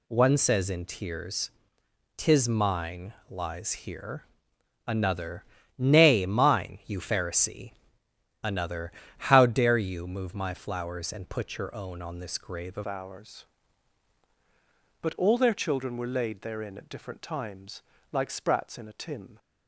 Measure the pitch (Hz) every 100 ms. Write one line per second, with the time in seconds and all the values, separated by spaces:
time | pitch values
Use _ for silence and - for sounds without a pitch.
0 | _ 117 131 143 - 104 95 87 87 -
1 | 92 82 87 - - _ _ _ _ _
2 | _ - - 151 117 110 104 90 82 87
3 | 92 - _ 101 85 85 - - - 82
4 | 98 147 _ _ _ _ _ _ - 110
5 | 101 90 85 87 - - _ - 131 151
6 | 160 113 92 107 143 110 87 95 - 98
7 | - 101 87 - - - 113 _ _ _
8 | _ _ _ _ 107 95 85 85 85 -
9 | - - - 135 127 113 120 120 95 87
10 | 87 95 92 98 95 90 - 92 87 87
11 | 87 104 95 - - - 98 110 92 90
12 | 87 87 87 - - 87 90 92 104 98
13 | 95 95 104 - - _ _ _ _ _
14 | _ _ _ _ _ _ _ _ _ _
15 | 160 - 185 233 247 202 - 135 127 120
16 | 120 127 117 107 113 110 107 98 - 123
17 | - 113 - 156 113 95 98 - _ _
18 | _ 139 135 - - 120 - - 107 -
19 | - 131 - 107 _ _